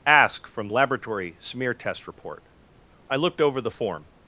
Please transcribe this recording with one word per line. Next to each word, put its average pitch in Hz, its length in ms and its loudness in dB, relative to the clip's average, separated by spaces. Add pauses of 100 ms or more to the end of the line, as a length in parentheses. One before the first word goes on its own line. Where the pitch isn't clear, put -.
Ask 143 420 6
from 104 220 -10
laboratory 110 680 -2
smear 123 340 -6
test - 340 -8
report." - 400 -16 (600)
I 135 80 0
looked 160 240 -2
over 139 180 2
the 113 100 -4
form. 92 380 -4 (220)